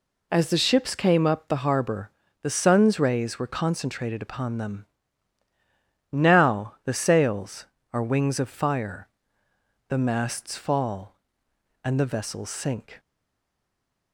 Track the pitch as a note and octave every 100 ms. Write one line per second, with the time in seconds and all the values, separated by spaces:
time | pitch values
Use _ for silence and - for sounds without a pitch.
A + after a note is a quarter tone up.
0 | _ _ _ E3+ D#3+ E3 - B3+ - -
1 | G3 E3+ D#3 D#3 _ C#3+ C#3+ C3+ B2 G#2
2 | G#2 _ _ _ D3 - F3+ F#3+ G#3+ G3
3 | C3+ A#2+ A#2 - B2 - E3 E3+ C3+ -
4 | A#2+ A2+ G#2+ - B2 A#2 G#2+ G#2 G#2 _
5 | _ _ _ _ _ _ _ _ _ _
6 | _ C#3 D#3+ F3+ C#3+ G#2 G#2+ _ - B2+
7 | - E3 C3+ G2+ G2 - - _ _ A#2+
8 | A2+ C3+ C#3 C3+ B2+ - D3 C#3 G#2 G2+
9 | - _ _ _ _ _ _ _ _ C3+
10 | B2 A#2 A#2 - - - - C#3+ B2 G2
11 | G2+ _ _ _ _ _ _ _ C3 C3
12 | C3+ A2+ - G2+ G#2 - D3 A2+ - -
13 | _ _ _ _ _ _ _ _ _ _
14 | _